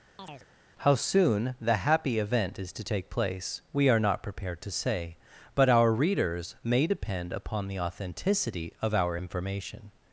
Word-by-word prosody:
How 145 - +6
soon 130 - +2
the 115 -1 +2
happy 145 -3 +2
event 105 -3 -1
is 95 -1 -8
to 110 - -8
take 100 -3 -4
place, 95 0 -3
we 140 -1 +4
are 115 -2 +5
not 100 -2 +1
prepared 95 -5 -7
to 100 -2 -8
say, 85 -4 -2 0.4
but 135 -2 +6
our 115 -1 +7
readers 110 - 0
may 125 +6 +3
depend 95 - -3
upon 105 -2 -4
the 95 -2 -5
authenticity 90 - -2
of 110 -1 0
our 90 -3 +1
information.' 95 +4 -6
105 Hz, 155 wpm, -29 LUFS, 90-125 Hz, 0.4 s, our